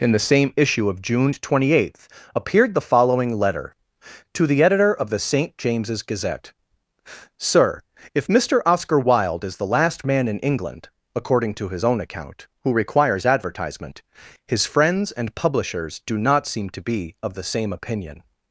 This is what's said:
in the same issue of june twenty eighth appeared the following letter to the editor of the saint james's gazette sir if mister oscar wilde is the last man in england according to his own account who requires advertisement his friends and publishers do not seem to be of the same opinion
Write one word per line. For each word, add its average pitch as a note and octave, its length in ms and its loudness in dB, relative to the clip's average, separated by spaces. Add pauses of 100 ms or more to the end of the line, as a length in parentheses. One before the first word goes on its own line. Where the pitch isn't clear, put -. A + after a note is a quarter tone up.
in A#2+ 120 4
the G#2 140 2
same C#3 300 4
issue B2 320 2
of F#2 140 -6
june B2+ 300 0
twenty C3+ 380 0
eighth B2 380 0 (260)
appeared A3 400 0
the - 140 -2
following B2 460 2
letter F#2+ 420 -2 (560)
to D#3+ 160 0
the C#3+ 160 4
editor G3 300 4
of A2 160 -4
the G#2 100 -2
saint - 380 -2
james's A2+ 460 -2
gazette F#2 500 -6 (800)
sir - 460 2 (320)
if C#3 160 -2
mister A#3+ 360 2
oscar E3+ 320 2
wilde G#2 460 2
is F#2+ 140 -8
the G2+ 80 -4
last C#3 400 0
man C3+ 240 0
in G#2 100 -4
england B2 480 -4 (260)
according A#2 420 0
to G2+ 120 -6
his F2+ 180 -4
own A#2 160 2
account E2 480 -12 (160)
who B2+ 120 0
requires A2 500 2
advertisement F2 800 -2 (440)
his - 200 -2
friends F3+ 460 0
and A#2 200 -6
publishers G2 720 -4
do A2 140 -4
not C#3 260 0
seem G2+ 240 -8
to G2 120 -12
be G2 420 -6
of G#2 100 -6
the F#2+ 100 -10
same G#2+ 300 -4
opinion F2 480 -10 (300)